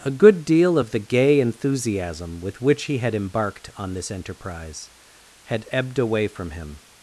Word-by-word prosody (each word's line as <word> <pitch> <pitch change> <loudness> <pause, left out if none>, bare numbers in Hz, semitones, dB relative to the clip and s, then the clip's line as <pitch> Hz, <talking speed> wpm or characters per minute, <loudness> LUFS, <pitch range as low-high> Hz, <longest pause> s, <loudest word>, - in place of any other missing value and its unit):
A 135 - -2
good 175 +4 +7
deal 165 0 +4
of 120 -6 -1
the 115 - 0
gay 125 +7 +4
enthusiasm 105 - -3
with 95 +5 -10
which 145 +2 +2
he 145 -4 -3
had 120 -2 -2
embarked 100 0 -4
on 95 -2 -8
this 90 +1 -7
enterprise 85 -5 -12 0.5
had 110 -2 -6
ebbed 130 0 -3
away 110 -4 0
from 90 -4 -11
him. 75 -2 -14
110 Hz, 170 wpm, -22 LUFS, 95-135 Hz, 0.5 s, good